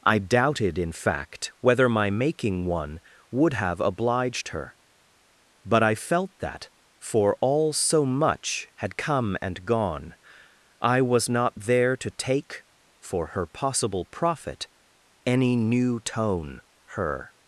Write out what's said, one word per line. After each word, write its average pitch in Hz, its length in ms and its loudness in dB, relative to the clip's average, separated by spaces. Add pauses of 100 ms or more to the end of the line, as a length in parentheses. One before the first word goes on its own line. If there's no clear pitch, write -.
I 110 160 4
doubted 113 580 2
in 85 140 -2
fact - 600 -4 (100)
whether 123 260 6
my 107 220 2
making 101 560 -2
one 82 340 -4 (300)
would 143 240 2
have 92 260 -2
obliged 120 720 -2
her; - 280 -10 (880)
but 110 200 2
I 110 120 2
felt 180 440 -2
that, - 300 -10 (300)
for 101 420 2
all 151 320 2
so 151 320 2
much 131 600 -2 (100)
had 98 220 -6
come 120 440 -2
and 90 240 -8
gone, 90 500 -2 (680)
I 123 200 2
was 123 280 2
not 120 280 0
there 123 400 2
to 107 140 -8
take, - 520 -6 (380)
for 85 260 -4
her 92 200 -4
possible 110 580 -4
profit, - 640 -6 (580)
any 123 300 4
new 120 420 2
tone 87 640 -4 (340)
her. 73 400 -4 (140)